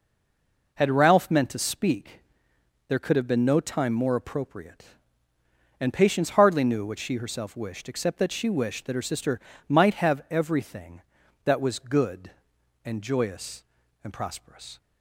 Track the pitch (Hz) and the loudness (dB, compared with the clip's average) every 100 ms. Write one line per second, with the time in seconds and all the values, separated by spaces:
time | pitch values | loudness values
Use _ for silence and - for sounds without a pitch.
0 | _ _ _ _ _ _ _ - 139 135 | _ _ _ _ _ _ _ -2 2 6
1 | 151 185 - 151 131 - - - 202 107 | 8 6 4 2 2 -4 -6 -2 0 0
2 | - - _ _ _ _ _ _ _ 131 | -6 -20 _ _ _ _ _ _ _ -4
3 | - 139 123 120 123 151 - - 127 113 | 0 0 2 0 4 2 0 -2 0 0
4 | 127 123 - 147 131 104 82 - - _ | 0 -2 -4 -8 -8 -14 -18 -20 -20 _
5 | _ _ _ _ _ _ _ _ 127 - | _ _ _ _ _ _ _ _ -4 4
6 | 196 - 165 - 202 160 123 113 104 107 | 2 4 0 6 6 6 0 0 -4 -8
7 | - 123 117 - 104 120 101 87 - - | -8 -8 -8 -8 -10 -8 -10 -10 -12 -4
8 | 175 - 185 - 233 175 110 - - 127 | -6 -2 -4 -2 -2 -2 -2 -6 -6 -6
9 | - 147 - 123 - - _ 147 196 - | -4 -4 -2 -4 -8 -20 _ 4 4 4
10 | 170 139 - 160 160 156 - 104 85 85 | 0 0 -2 -4 -2 -4 -4 -16 -16 -20
11 | _ _ _ _ - 131 131 113 120 147 | _ _ _ _ -2 0 -2 -4 0 0
12 | 113 92 92 _ _ _ _ _ - 113 | 0 -6 -18 _ _ _ _ _ -8 -8
13 | 107 135 110 90 - - _ _ _ _ | -4 -2 -2 -6 -14 -16 _ _ _ _
14 | 110 - 95 - _ - - - _ _ | -16 -8 -8 -8 _ -20 -20 -20 _ _